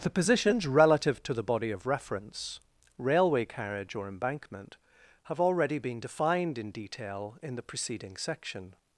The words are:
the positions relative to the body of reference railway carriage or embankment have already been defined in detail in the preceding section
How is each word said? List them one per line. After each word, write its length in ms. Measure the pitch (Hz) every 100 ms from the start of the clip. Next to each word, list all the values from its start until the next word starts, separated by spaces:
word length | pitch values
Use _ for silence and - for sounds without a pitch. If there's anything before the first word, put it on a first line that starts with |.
the 80 | 180
positions 560 | 190 170 240 208 240
relative 560 | 156 135 160 151 151 123
to 100 | -
the 100 | 117
body 260 | 104 117 113
of 160 | 98
reference 720 | 123 139 - 101 104 - - - _ _ _ -
railway 480 | 127 160 185 135
carriage 480 | 110 - 104 101 98
or 140 | 113 98
embankment 680 | 95 123 143 - 98 98 - _ _ - _
have 140 | - 156
already 380 | 175 180 143 147
been 220 | 127 117
defined 580 | 120 - 151 180 175 120
in 140 | 107
detail 640 | 113 101 - 104 98 104 113
in 140 | 156 120
the 60 |
preceding 520 | - - - 107 101
section 600 | 92 - 156 - 104 92 - _